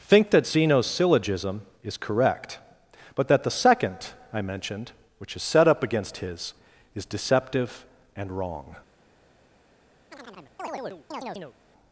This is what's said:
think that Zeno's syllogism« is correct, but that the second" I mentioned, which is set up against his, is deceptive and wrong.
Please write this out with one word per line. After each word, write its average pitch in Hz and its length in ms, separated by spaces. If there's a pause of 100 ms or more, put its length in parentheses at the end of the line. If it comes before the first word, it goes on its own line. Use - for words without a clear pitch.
think 208 300
that 165 160
Zeno's 151 400
syllogism« 104 720 (220)
is 104 140
correct, - 600 (560)
but 135 140
that 139 140
the 123 80
second" - 580 (260)
I 107 80
mentioned, 98 500 (280)
which - 160
is 113 80
set 165 240
up 151 160
against 107 340
his, 90 360 (420)
is 104 100
deceptive - 800 (300)
and 98 160
wrong. 82 440 (3250)